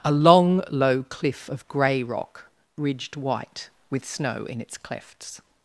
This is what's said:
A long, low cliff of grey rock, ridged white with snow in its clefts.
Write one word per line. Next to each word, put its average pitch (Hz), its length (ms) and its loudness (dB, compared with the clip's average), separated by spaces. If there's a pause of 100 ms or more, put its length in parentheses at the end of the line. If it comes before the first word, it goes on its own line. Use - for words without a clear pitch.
A 151 80 0
long, 175 600 6
low 131 320 2
cliff - 440 -6
of - 200 -10
grey 135 360 0
rock, - 500 -8 (240)
ridged 143 400 -4
white 135 540 -6 (200)
with 135 140 -2
snow 117 460 -6
in 117 100 -8
its - 180 -12
clefts. - 640 -14 (240)